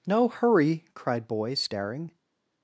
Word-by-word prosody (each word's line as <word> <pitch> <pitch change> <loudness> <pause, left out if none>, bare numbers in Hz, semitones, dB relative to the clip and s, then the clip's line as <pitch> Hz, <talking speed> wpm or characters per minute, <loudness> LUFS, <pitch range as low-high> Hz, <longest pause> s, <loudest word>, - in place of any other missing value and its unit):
"No 225 +5 +4
hurry?" 165 -9 +3
cried 120 -3 -4
boy, 110 +2 -3
staring. 125 +5 -4
145 Hz, 115 wpm, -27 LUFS, 115-185 Hz, -, No